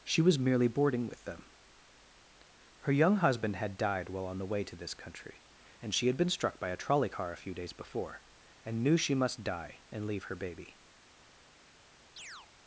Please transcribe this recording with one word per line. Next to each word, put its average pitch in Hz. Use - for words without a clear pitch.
She -
was 160
merely 127
boarding 123
with -
them. -
Her -
young 160
husband 113
had 98
died 95
while 92
on 92
the 98
way 104
to 95
this 87
country, -
and 107
she -
had 127
been 175
struck -
by 95
a 90
trolley 139
car 90
a -
few 95
days 87
before, -
and 113
knew 151
she 147
must 127
die 85
and 107
leave 104
her 95
baby. 90